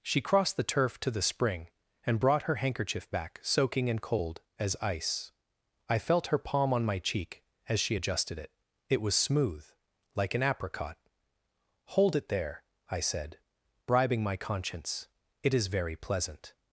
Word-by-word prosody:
She 145 - +1
crossed 195 +3 +4
the - - +2
turf 130 -4 +1
to 130 - 0
the 105 -4 -3
spring 90 -2 +1 0.4
and 115 -2 +1
brought 140 +4 +5
her 160 - +1
handkerchief 120 -9 -2
back - - -5
soaking 130 -2 +2
and 110 -2 -1
cold 80 -5 -3 0.2
as 100 -3 0
ice. 95 -7 -1 0.6
I 115 -1 +3
felt 170 +8 +2
her 150 - +3
palm 140 -1 +1
on 120 -2 +2
my 100 -3 0
cheek 90 0 -3 0.2
as - - +1
she - - +2
adjusted - - 0
it. - - -11 0.4
It - - +2
was 105 -2 +2
smooth, 125 - +3 0.5
like 100 +1 0
an 120 +2 +2
apricot. 130 -10 -2 0.9
Hold 195 -3 +4
it 145 - -1
there," - - -3 0.3
I - - -3
said, - - -2 0.5
bribing 125 -2 +4
my 100 -2 -1
conscience 90 -7 -4 0.3
;it 140 - +3
is 115 -7 +3
very 85 -5 -2
pleasant." - - -4
115 Hz, 165 wpm, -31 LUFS, 95-135 Hz, 0.9 s, brought